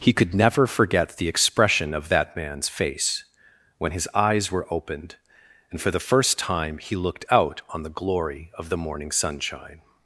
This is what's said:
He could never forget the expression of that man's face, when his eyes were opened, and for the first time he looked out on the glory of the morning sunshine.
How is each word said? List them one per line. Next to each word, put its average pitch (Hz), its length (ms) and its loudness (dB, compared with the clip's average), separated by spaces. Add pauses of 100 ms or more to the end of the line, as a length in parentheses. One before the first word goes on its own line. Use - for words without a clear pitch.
He 120 120 6
could 92 200 2
never 113 320 6
forget - 520 2
the 85 100 -2
expression 82 640 2
of 76 160 -6
that 78 260 2
man's 73 320 -6
face, - 560 -4 (540)
when 82 140 -2
his 87 240 -6
eyes 104 360 2
were 92 200 -2
opened, 82 440 -6 (540)
and - 100 -8
for 98 120 0
the 87 80 0
first - 400 2
time 78 400 -2
he - 160 -6
looked 90 340 -2
out 90 400 2
on 80 140 -8
the 78 60 -10
glory 80 680 -4
of 85 120 -12
the 90 80 -2
morning 76 340 -8
sunshine. 76 720 -6 (240)